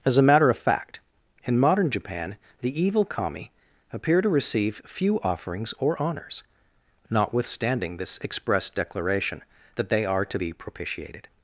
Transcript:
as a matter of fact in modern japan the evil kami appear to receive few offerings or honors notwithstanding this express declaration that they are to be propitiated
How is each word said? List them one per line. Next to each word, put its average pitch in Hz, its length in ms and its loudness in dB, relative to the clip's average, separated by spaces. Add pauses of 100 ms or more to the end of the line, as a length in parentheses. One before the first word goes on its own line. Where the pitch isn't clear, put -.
as 127 140 4
a 139 60 8
matter 143 260 8
of 117 80 2
fact - 420 -2 (440)
in 123 160 2
modern 160 320 4
japan 95 460 -6 (240)
the 139 200 -2
evil 202 240 2
kami 87 460 -6 (420)
appear 165 280 2
to 214 80 0
receive 123 540 0
few - 380 0
offerings 92 560 -4
or 143 240 -2
honors - 420 -6 (680)
notwithstanding 113 840 0
this 90 260 -4
express - 480 -2
declaration 92 720 -2 (320)
that 101 140 -4
they 110 160 0
are 95 200 0
to - 140 -4
be 87 180 -2
propitiated - 760 -12 (140)